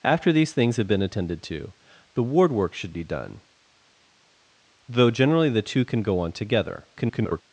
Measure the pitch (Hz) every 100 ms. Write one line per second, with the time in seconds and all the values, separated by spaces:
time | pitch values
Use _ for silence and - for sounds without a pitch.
0 | - 160 180 156 156 - 120 117 98 98
1 | 95 104 87 82 - 78 - - _ -
2 | _ - 120 156 180 113 90 - 90 82
3 | 80 76 50 50 _ _ _ _ _ _
4 | _ _ _ _ _ _ _ _ - 120
5 | 120 113 135 165 156 113 101 135 123 120
6 | 101 90 85 - 107 117 - - - -
7 | 117 - 110 82 _